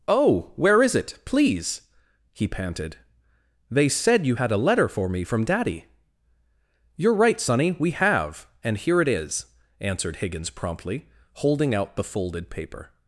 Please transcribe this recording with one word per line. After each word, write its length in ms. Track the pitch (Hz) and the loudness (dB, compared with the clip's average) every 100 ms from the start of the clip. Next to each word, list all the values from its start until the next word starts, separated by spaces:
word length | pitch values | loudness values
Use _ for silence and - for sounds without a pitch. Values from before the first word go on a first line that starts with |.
| - | 2
"Oh, 460 | 226 277 98 - | 4 4 2 -2
where 260 | - 180 214 | 0 4 4
is 140 | 262 | 4
it, 240 | - - - | 2 -4 -14
please?" 580 | - 269 294 90 82 - _ _ _ _ _ | -2 2 2 2 -4 -10 _ _ _ _ _
he 140 | - 107 | -6 -4
panted. 500 | - 92 85 80 - _ _ _ _ _ _ _ | -4 -6 -6 -10 -12 _ _ _ _ _ _ _
"They 200 | 123 147 | 0 2
said 360 | - - 240 | 2 2 2
you 100 | 139 | 2
had 180 | 117 120 | 0 0
a 140 | 104 | 2
letter 220 | 147 240 120 | 2 2 0
for 220 | - 92 | 0 -2
me 140 | 92 | -2
from 220 | 90 117 | -2 -2
daddy!" 400 | 110 202 208 82 _ _ _ _ _ _ _ _ _ _ _ | 0 0 -2 -6 _ _ _ _ _ _ _ _ _ _ _
"You're 260 | - 202 208 | 0 2 4
right, 180 | 233 233 | 4 2
sonny; 340 | - 151 165 | 0 2 2
we 180 | 175 170 | 0 -2
have. 560 | 147 196 139 76 80 - _ | 2 2 2 -2 -10 -20 _
And 140 | 117 104 | -4 -2
here 240 | - 175 | 0 2
it 60 | 147 | 2
is," 400 | 95 76 - - _ _ _ | 0 -2 -8 -10 _ _ _
answered 380 | 101 92 87 80 | -6 -4 -6 -6
Higgins 320 | 98 82 80 | -6 -6 -10
promptly, 600 | - 92 85 90 123 - _ _ | -8 -8 -6 -8 -8 -10 _ _
holding 400 | - 143 147 147 | -2 0 2 0
out 200 | 104 98 | 0 -2
the 80 | - | -6
folded 460 | - 104 90 85 85 | -6 -4 -4 -6 -10
paper. 420 | - 80 53 - _ | -10 -12 -14 -20 _